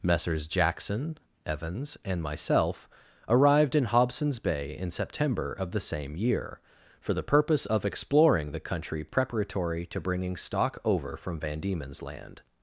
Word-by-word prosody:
Messrs 85 -3 +1
Jackson, 100 - 0 0.3
Evans, 85 - -4
and 95 -3 -3
myself, 75 -1 0 0.4
arrived 145 +4 +6
in 145 -4 +4
Hobson's 125 +4 +2
Bay 70 -7 -3
in 90 -1 -5
September 135 - -2
of 95 -2 -5
the 105 - -1
same 75 -5 -2
year, 120 +6 -1 0.4
for - - -2
the - - -3
purpose 150 -4 +3
of 105 0 0
exploring 100 - +4
the - - -6
country 80 -1 -5
preparatory 100 -8 -2
to - - -5
bringing 90 0 -3
stock - - 0
over - - 0
from 85 -4 -7
Van 75 0 -4
Diemen's 80 -7 -5
Land. - - -12
95 Hz, 145 wpm, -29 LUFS, 80-125 Hz, 0.4 s, arrived